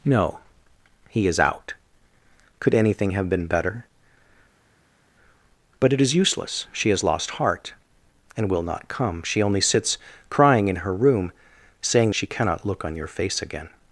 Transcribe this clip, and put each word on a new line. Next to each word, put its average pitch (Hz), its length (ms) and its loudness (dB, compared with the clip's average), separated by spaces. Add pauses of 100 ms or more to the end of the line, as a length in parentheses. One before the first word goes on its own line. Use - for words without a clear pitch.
"No, 117 340 2 (680)
he 107 180 0
is 82 120 2
out - 360 0 (840)
could - 140 2
anything 107 380 0
have 95 180 -4
been 90 160 -2
better? 87 400 -4 (2000)
But 131 120 4
it 135 80 0
is 139 160 2
useless, - 560 -2
she - 180 -2
has 95 140 0
lost 82 340 -2
heart 110 360 -2 (640)
and 104 140 -2
will 87 120 0
not 85 260 -8
come. 87 360 -4
She - 180 0
only 101 180 2
sits - 380 0 (300)
crying 131 400 4
in 92 180 -4
her 92 80 -2
room, 101 360 2 (500)
saying 113 340 2
she - 120 -2
cannot 98 400 -4
look 95 180 -4
on 80 120 -6
your 76 120 -8
face - 340 -6
again." 76 260 -12 (220)